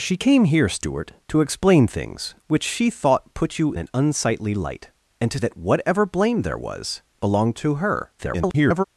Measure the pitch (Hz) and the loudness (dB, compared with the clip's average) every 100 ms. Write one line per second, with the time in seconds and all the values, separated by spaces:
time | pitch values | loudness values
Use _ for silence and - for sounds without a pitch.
0 | - 185 262 277 185 160 104 - 78 69 | -4 0 4 4 6 4 2 0 -6 -6
1 | - _ - 151 147 - 190 175 113 - | -8 _ -2 0 0 2 6 6 6 0
2 | 55 - - - _ 151 - - 233 - | -10 -12 -14 -14 _ -2 -2 -2 -2 0
3 | 139 131 _ - 165 - 156 - - 127 | 0 0 _ -6 -6 -2 -2 -2 -4 0
4 | 151 143 117 113 107 104 73 65 - _ | 0 0 -2 -2 -4 -4 -4 -8 -16 _
5 | _ _ 120 139 - - 82 147 - 185 | _ _ -4 -2 -4 -4 -2 0 0 0
6 | 208 175 214 226 87 58 57 50 - - | 0 0 0 0 -2 -6 -8 -10 -10 -12
7 | _ _ 101 101 113 113 151 143 202 - | _ _ 0 2 0 0 -4 -2 -2 -4
8 | - _ - 175 180 151 147 170 190 | -8 _ -6 -2 0 2 2 2 -2